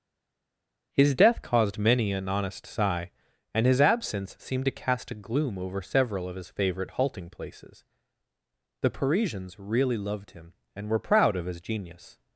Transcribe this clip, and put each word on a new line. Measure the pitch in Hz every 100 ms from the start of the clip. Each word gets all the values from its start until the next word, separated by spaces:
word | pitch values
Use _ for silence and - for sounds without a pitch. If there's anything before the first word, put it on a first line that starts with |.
| _ _ _ _ _ _ _ _ _
His | - 143
death | 131 208 233
caused | - 120 107 107
many | 104 127 104
an | 98 95
honest | 101 98 - -
sigh, | - 101 87 85 _ _ _ _
and | 110 123
his | 131
absence | 151 240 - 104 98 -
seemed | - 131 131
to |
cast | - - 127 -
a | 107
gloom | 101 127 147 98
over | 92 98
several | - 135 123 98 90
of | 92
his | 90
favorite | - 95 90 92
halting | - 135 - 85
places. | - - - - - _ _ _ _ _ _ _ _ _ _
The | 127
Parisians | - 135 175 214 98 92 -
really | 98 117 131 117
loved | 101 104 101
him, | 87 82 _ _ -
and | 107
were | 110
proud | - 214 139 92
of | 87
his | 87
genius. | - 110 90 85 - _ _